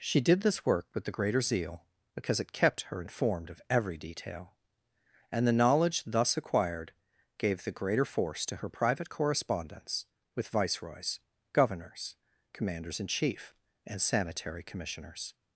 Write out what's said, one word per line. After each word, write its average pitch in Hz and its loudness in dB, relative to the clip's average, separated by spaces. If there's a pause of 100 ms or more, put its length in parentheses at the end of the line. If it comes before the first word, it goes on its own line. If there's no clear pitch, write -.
She - 2
did 165 4
this 202 0
work 92 2
with 104 -2
the - -6
greater 107 2
zeal 85 -2 (300)
because 110 -2
it - -6
kept - 2
her 98 -4
informed 85 -2
of 82 -16
every 101 2
detail; 85 -10 (760)
and 120 2
the 117 4
knowledge 151 4
thus 117 2
acquired 87 0 (440)
gave 101 0
the 104 -4
greater 101 2
force 90 -2
to - -6
her - -6
private 131 0
correspondence 92 -2 (260)
with - -4
Viceroys, 90 -2 (340)
Governors, 113 2 (360)
Commanders 85 -4
in 101 -2
Chief, - -2 (320)
and 101 -8
Sanitary 85 -2
Commissioners. - -10 (200)